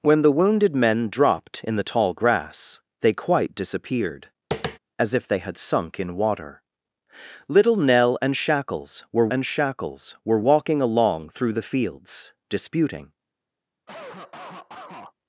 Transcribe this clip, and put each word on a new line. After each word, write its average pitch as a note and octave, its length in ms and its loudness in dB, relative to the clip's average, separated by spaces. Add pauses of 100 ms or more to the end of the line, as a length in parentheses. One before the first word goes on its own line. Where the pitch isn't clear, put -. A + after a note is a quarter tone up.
When D3+ 200 6
the D3 80 8
wounded G3 440 2
men A2+ 340 2
dropped A#2 540 0
in A2 120 -2
the G#2 80 0
tall G2 320 0
grass G2 640 -2 (220)
they A2+ 120 4
quite D#3 400 0
disappeared, F#2 760 -6 (720)
as A2 140 0
if A#2+ 120 0
they G2+ 120 0
had F2+ 200 -8
sunk F#2 420 -2
in F2+ 160 -6
water. F#2+ 460 -4 (880)
Little G#3 300 4
Nell B2 440 4
and C3+ 140 0
Shackles C3 760 -4
were A2+ 180 2
and C3 140 -2
Shackles B2 800 -6
were A2 160 2
walking C#3+ 420 2
along A2 480 2
through A#2 260 -4
the A2 140 -4
fields, F#2 680 -6 (160)
disputing. G2 640 -4 (2250)